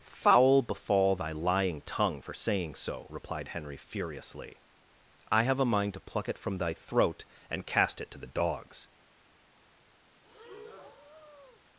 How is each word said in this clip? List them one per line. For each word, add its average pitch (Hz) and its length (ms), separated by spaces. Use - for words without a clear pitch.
"Foul 131 600
befall 98 520
thy 82 160
lying 87 500
tongue 85 420
for - 120
saying 90 420
so!" 65 340
replied 76 380
Henry 73 300
furiously. 73 840
"I 110 100
have 131 180
a 135 60
mind 101 300
to 95 40
pluck - 300
it 110 80
from 98 220
thy 85 160
throat, 104 500
and - 160
cast - 340
it - 120
to 71 80
the 65 80
dogs. - 600